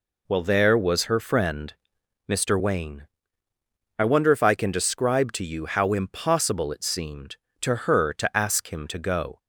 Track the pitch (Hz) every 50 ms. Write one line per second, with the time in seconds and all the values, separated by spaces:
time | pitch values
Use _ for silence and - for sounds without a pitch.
0 | _ _ _ _ _ _ 101 92 82 92 98 101 104 107 113 117 95 87 87 85
1 | - - 113 113 - - 143 123 98 82 76 73 76 76 - _ _ _ _ _
2 | _ _ _ _ _ - 101 - - - 104 95 92 101 98 90 82 76 73 71
3 | 71 _ _ _ _ _ _ _ _ _ _ _ _ _ _ _ _ _ _ -
4 | 110 113 139 151 156 156 147 - 120 107 107 - 113 101 87 90 - - - -
5 | 127 123 127 135 139 120 - - 95 80 80 78 78 - - 101 101 98 104 98
6 | 95 92 - - - 160 165 160 - - 110 82 78 73 71 _ - - - 90
7 | 82 76 73 71 69 65 - _ _ _ _ _ - 131 120 113 - - 156 101
8 | 80 76 73 - - - - 107 104 104 - - _ - - 80 76 76 - 85
9 | 80 98 90 85 73 67 - _ _